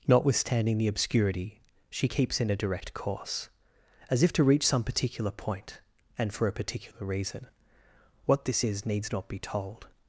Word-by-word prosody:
Notwithstanding 120 -4 +4
the 110 0 +2
obscurity, 105 0 +1 0.3
she 130 - 0
keeps 130 0 +1
in 120 -3 +1
a 100 - +2
direct 100 -3 -4
course, - - -5 0.6
as 125 +2 +3
if 175 - +7
to 155 - +5
reach 140 +1 +6
some 130 -4 +4
particular 120 -4 -1
point, 100 -1 -7 0.4
and 110 -3 -1
for 115 -1 +1
a - - 0
particular - - -7
reason. 95 0 -4 0.8
What 140 0 +3
this 130 -1 +2
is 105 -4 -2
needs 105 -1 -2
not 95 - -4
be 95 - -7
told. 105 +2 -7
110 Hz, 165 wpm, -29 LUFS, 100-125 Hz, 0.8 s, if